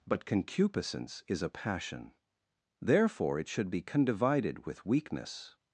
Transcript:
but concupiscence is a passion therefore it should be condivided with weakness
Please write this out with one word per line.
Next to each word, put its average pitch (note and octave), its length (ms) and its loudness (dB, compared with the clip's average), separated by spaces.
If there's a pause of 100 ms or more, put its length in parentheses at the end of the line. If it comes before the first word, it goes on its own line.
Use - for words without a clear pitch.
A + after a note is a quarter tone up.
but G2+ 180 0
concupiscence - 1040 0
is E2 140 -2
a E2 80 -2
passion D2 640 -6 (680)
therefore G2 580 2
it D#2+ 100 -4
should G2 220 -2
be F2+ 100 -2
condivided B2 840 2
with - 180 -8
weakness F2+ 720 -2 (160)